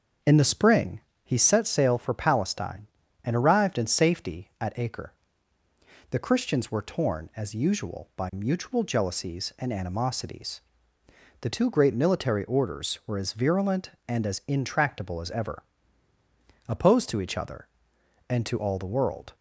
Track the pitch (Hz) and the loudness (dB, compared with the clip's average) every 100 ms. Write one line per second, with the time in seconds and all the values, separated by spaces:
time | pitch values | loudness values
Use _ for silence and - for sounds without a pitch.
0 | _ _ - 151 135 - 214 214 92 98 | _ _ 6 6 6 6 4 4 2 -10
1 | _ _ _ 127 - 220 214 - 135 120 | _ _ _ 2 4 4 2 2 4 2
2 | - 120 160 131 92 - 95 92 104 _ | -2 0 2 2 0 -6 -8 -8 -18 _
3 | _ _ 123 120 139 202 196 123 113 - | _ _ -2 2 4 4 2 0 -2 2
4 | 160 175 - 85 92 _ 110 - 120 - | 2 2 -6 -10 -14 _ -6 -4 -6 -6
5 | 85 _ _ _ _ _ _ _ _ - | -14 _ _ _ _ _ _ _ _ -20
6 | _ 123 - 247 - 139 110 107 - - | _ -6 0 0 2 -2 0 -4 -4 -4
7 | 147 78 80 - 107 107 156 208 82 - | -2 -4 -8 -8 -6 -2 0 0 -4 -10
8 | - - 92 95 107 175 - 247 196 120 | -12 -8 -6 -4 -2 -4 -2 -4 0 0
9 | 92 - 95 85 - - 127 101 90 98 | 0 -2 -8 -8 -10 -6 -6 -4 -4 -2
10 | 127 120 - - - - _ _ _ _ | -2 -4 -8 -12 -12 -14 _ _ _ _
11 | _ _ _ _ 120 - 240 156 139 117 | _ _ _ _ -8 -2 0 4 4 4
12 | 165 185 135 104 95 131 113 71 - - | 2 2 0 -2 0 0 0 -4 -6 -6
13 | - 101 95 107 131 185 196 190 - _ | -6 -4 -4 -2 0 2 0 -2 -6 _
14 | - 120 104 95 - 139 123 - 147 - | -6 -2 -2 -4 -2 -2 0 0 0 -2
15 | 92 85 87 113 107 - _ _ _ _ | -8 -6 -4 -4 -6 -8 _ _ _ _
16 | _ _ _ _ _ _ - 110 175 247 | _ _ _ _ _ _ -8 2 4 4
17 | - 107 92 - 73 - - _ _ _ | 2 -4 -4 -6 -6 -12 -20 _ _ _
18 | _ _ _ 123 110 120 104 95 92 120 | _ _ _ -4 -2 -2 -2 -4 -2 0
19 | 117 67 64 _ | -2 -2 -14 _